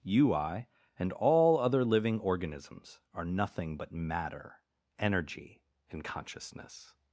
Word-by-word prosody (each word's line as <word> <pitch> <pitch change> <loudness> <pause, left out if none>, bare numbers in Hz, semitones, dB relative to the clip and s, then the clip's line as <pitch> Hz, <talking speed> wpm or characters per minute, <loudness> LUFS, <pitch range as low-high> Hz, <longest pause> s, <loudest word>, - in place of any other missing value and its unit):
You, - - +5
I, 75 +1 -3 0.3
and 90 +1 -3
all 165 0 +6
other 125 0 +3
living 110 0 +2
organisms 90 -8 -6
are 85 - -7
nothing 90 -3 -3
but - - -11
matter, 80 0 -6 0.4
energy 95 -8 -3 0.3
and 75 -1 -11
consciousness. - - -12
90 Hz, 120 wpm, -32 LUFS, 80-110 Hz, 0.4 s, all